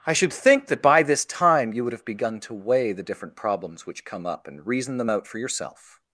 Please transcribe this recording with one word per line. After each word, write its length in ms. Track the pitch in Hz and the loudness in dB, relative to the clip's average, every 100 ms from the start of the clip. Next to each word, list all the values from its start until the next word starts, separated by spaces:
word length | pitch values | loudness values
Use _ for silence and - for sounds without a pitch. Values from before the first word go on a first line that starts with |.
I 80 | - | -2
should 200 | 156 180 | 0 0
think 320 | - 262 277 - | 2 4 4 2
that 140 | 139 | 2
by 220 | 143 156 | 6 6
this 220 | 147 143 | 4 0
time 480 | - - 175 156 113 | -2 2 4 4 2
you 100 | 113 | -2
would 100 | 120 | -4
have 120 | 113 | -6
begun 340 | - 104 113 110 | -10 -4 -4 -4
to 140 | - | -12
weigh 360 | 107 101 127 117 | -10 0 2 2
the 120 | 95 | -4
different 320 | 92 98 90 | -6 -8 -10
problems 500 | - 110 98 90 82 | -6 -2 -2 -4 -12
which 180 | - 78 | -14 -14
come 220 | - 95 | -12 -8
up 220 | 87 85 - | -6 -8 -10
and 180 | 71 | -12
reason 320 | 85 127 127 123 | -4 -4 -4 -4
them 140 | 117 | -2
out 180 | 104 - | -2 -4
for 120 | 113 | -10
yourself." 600 | 127 - 71 - - _ _ | -8 -8 -10 -14 -20 _ _